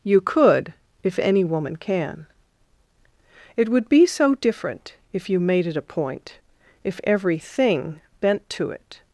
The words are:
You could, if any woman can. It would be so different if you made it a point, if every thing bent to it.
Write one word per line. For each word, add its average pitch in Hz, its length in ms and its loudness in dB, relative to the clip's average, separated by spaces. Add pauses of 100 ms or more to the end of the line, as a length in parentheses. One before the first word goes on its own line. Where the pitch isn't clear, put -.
You 196 180 4
could, 185 520 2 (300)
if 185 160 -2
any 196 240 2
woman 160 320 -4
can. 160 500 -6 (1300)
It 226 140 0
would 240 200 0
be 311 160 8
so 277 300 0
different - 600 -6 (180)
if 185 160 -8
you 185 100 0
made 180 280 0
it 156 100 -6
a 143 40 -4
point, - 580 -8 (440)
if 196 200 -6
every 196 340 0
thing 160 640 -2 (200)
bent 202 300 -2
to - 200 -6
it. - 320 -16 (120)